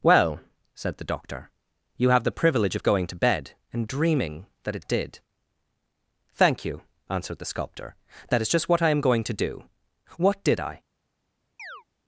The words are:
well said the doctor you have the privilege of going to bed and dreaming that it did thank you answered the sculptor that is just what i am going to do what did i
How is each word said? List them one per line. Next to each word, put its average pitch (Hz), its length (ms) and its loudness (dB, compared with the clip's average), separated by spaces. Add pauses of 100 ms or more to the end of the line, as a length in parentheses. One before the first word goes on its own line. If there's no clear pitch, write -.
well 107 360 4 (340)
said - 240 -6
the - 120 -12
doctor 71 420 -8 (440)
you 123 140 0
have 123 140 2
the 117 160 -4
privilege 123 360 2
of - 140 -2
going 98 220 2
to 90 80 -12
bed 90 380 -2 (180)
and 117 120 -2
dreaming 120 640 -2 (160)
that 101 140 -6
it - 100 -12
did 92 320 -4 (1120)
thank 147 300 4
you 76 200 -6 (260)
answered 90 300 -4
the - 100 -8
sculptor - 480 -8 (320)
that 120 120 2
is 110 80 -2
just 165 200 0
what 170 120 2
i 165 100 2
am 147 100 2
going 123 240 2
to 127 80 -4
do 71 360 -6 (460)
what 185 300 0
did 117 160 2
i 76 160 -8 (1300)